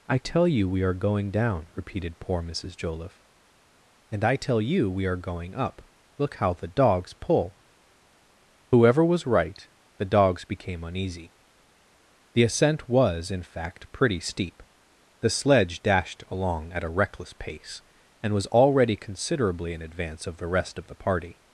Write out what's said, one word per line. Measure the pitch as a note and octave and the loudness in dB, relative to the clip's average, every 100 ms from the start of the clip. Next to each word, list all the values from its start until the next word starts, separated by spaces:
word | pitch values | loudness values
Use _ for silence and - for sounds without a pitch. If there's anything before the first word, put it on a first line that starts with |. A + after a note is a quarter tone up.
| - | -2
"I | C3 | -2
tell | - E3+ F3 | 0 2 2
you | C3 F#2+ | 4 2
we | F#2+ | 2
are | F#2 | 0
going | F#2 G#2 G#2 G2+ | 0 0 0 0
down!" | G2+ A#2 F2 D2+ | 0 0 -2 -6
repeated | - - G2 E2+ E2+ | -12 -10 -8 -8 -10
poor | - F2+ | -4 -4
Missus | E2+ D#2+ F#2+ | -4 -8 -10
Joliffe. | - F2 D#2+ D#2+ _ _ _ _ _ _ _ _ _ _ | -8 -8 -8 -12 _ _ _ _ _ _ _ _ _ _
"And | G#2 | -2
I | G#2+ | 0
tell | C3+ - A#2 | 0 0 0
you | A2 F#3+ G#2 | 2 2 0
we | F#2 | 0
are | F#2+ | -2
going | F2+ F2+ F2 F2 | -2 -6 -8 -8
up; | G#2+ A#2 - - _ _ - | -4 -6 -6 -20 _ _ -6
look | C#3+ | -6
how | - F#2+ | 0 0
the | F2+ F2 | 0 -4
dogs | - C3 F2+ F2+ | 4 4 4 -2
pull!" | - - D3+ F#2 _ _ _ _ _ _ _ _ _ _ _ _ | -12 0 2 0 _ _ _ _ _ _ _ _ _ _ _ _
Whoever | A#2+ A#2 C3+ | 6 8 6
was | E3 F3 C3+ | 4 2 2
right, | G#2 E2 - - _ _ _ | 2 0 -8 -20 _ _ _
the | G2 | 2
dogs | G#2 F#2+ F2 - | 6 6 2 -6
became | G2 - F2 | -10 -8 -10
uneasy. | E2 F2+ F#2+ F2 - _ _ _ _ _ _ _ _ _ _ | -8 -4 -6 -6 -16 _ _ _ _ _ _ _ _ _ _
The | A#2 | 2
ascent | A#2 - D3+ D#3 - | 2 4 2 2 0
was, | B2 A#2 E2+ F2+ | 4 4 0 -4
in | F#2+ | -8
fact, | E2+ - F2 - - | -8 -10 -10 -12 -20
pretty | - C3 F2 | 0 0 0
steep; | - - F2 - - _ _ _ _ _ | -6 -6 -6 -8 -20 _ _ _ _ _
the | A2+ | -2
sledge | - C3+ C3+ F#2 E2+ | 0 4 4 4 0
dashed | G#2+ F#2+ - - - | 0 0 0 -16 -10
along | F#2+ F#2 E2 D#2+ | -4 -4 -4 -6
at | F2 | -6
a | E2 | -4
reckless | E2+ G2+ - F2 | -2 -2 -4 -16
pace, | - - D#2+ - - _ _ _ _ | -12 -12 -12 -16 -18 _ _ _ _
and | G#2+ | -2
was | G#2 F#2+ | -2 2
already | A#2 C#3 C#3 A#2 G2+ | 4 4 4 2 0
considerably | - G2 - E3 G#2+ E2+ E2+ | -6 -10 -6 0 0 -2 -6
in | E2 | -8
advance | E2 D#2+ E2 E2 - | -10 -8 -8 -6 -12
of | E2 | -8
the | E2+ | -2
rest | F2+ F2 - | -2 -2 -12
of | E2 | -14
the | F2+ | -6
party. | G#2 F2+ E2+ - _ | -2 -2 -4 -18 _